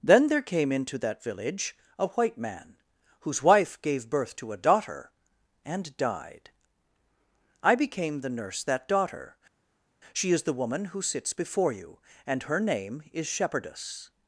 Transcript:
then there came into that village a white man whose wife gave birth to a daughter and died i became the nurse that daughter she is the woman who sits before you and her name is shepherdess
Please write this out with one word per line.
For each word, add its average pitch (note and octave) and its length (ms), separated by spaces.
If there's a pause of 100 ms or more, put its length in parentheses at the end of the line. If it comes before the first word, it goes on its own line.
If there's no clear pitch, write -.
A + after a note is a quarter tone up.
then A#3+ 240
there D4 140
came D#3 300
into C3+ 260
that A2+ 260
village A#2 520 (240)
a F#3+ 80
white A3+ 300
man A2 400 (440)
whose C#3 220
wife F#3 380
gave C3+ 280
birth C#3 280
to A2 140
a G#2 60
daughter F#2+ 540 (520)
and E3 340
died G#2+ 520 (1120)
i F#3+ 140
became E3+ 460
the C3+ 80
nurse A2+ 340
that C3 240
daughter F#3+ 500 (760)
she F#3 180
is E3 120
the C3+ 120
woman B2+ 300
who F#3+ 160
sits - 320
before F3+ 400
you F#2 260 (260)
and C3 200
her D#3 160
name C3+ 420 (100)
is D#3+ 140
shepherdess - 840 (160)